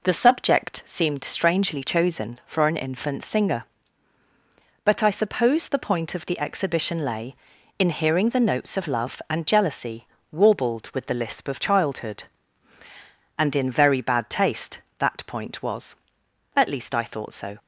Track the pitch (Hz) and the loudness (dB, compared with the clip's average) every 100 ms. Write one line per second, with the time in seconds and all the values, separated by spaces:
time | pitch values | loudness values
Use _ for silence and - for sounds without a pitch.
0 | - 175 240 254 - 147 - - - - | 2 6 4 4 2 2 0 -14 -10 -2
1 | 160 143 - - 170 180 196 143 - 170 | 0 0 -4 0 2 2 0 -2 -2 2
2 | 180 170 110 120 _ - 151 160 135 127 | 2 0 -6 -10 _ 0 2 2 -4 -4
3 | 147 139 - 214 202 120 - _ _ _ | -4 -4 -2 0 0 -2 -6 _ _ _
4 | _ _ _ _ _ _ _ _ - 208 | _ _ _ _ _ _ _ _ 0 2
5 | 214 - 208 - 240 311 - 277 - 175 | 2 2 -4 2 2 2 0 -4 0 0
6 | 165 170 - - 147 - 185 165 - 165 | 0 -4 -4 -4 -2 -2 -2 0 -2 -2
7 | 143 110 117 - _ _ _ _ 180 - | -2 -4 -8 -14 _ _ _ _ -2 2
8 | 156 170 226 254 226 131 - - 165 123 | 2 2 2 2 2 2 -2 -4 -2 -2
9 | 120 - - 160 156 214 185 - 120 113 | -2 -6 -4 -2 2 4 2 -2 -6 -8
10 | _ _ _ 151 214 196 123 113 - 131 | _ _ _ 4 6 6 0 -2 -4 -6
11 | - 123 113 - - 135 - 196 151 135 | -4 -4 -2 -4 -6 -4 2 2 2 -2
12 | 113 104 - _ _ _ _ _ - - | -8 -10 -14 _ _ _ _ _ -20 -20
13 | - _ _ - 151 143 131 123 147 131 | -20 _ _ -2 0 2 0 4 4 4
14 | 123 120 113 - 190 113 - - _ _ | 2 0 0 0 0 0 -6 -8 _ _
15 | 139 - - 113 107 - 123 110 - - | -4 -4 -10 -8 -8 -8 -6 -4 -8 -10
16 | _ _ _ _ _ - - 135 - 120 | _ _ _ _ _ 0 0 -2 -2 -4
17 | 113 110 107 - 104 101 | -4 -8 -6 -6 -6 -10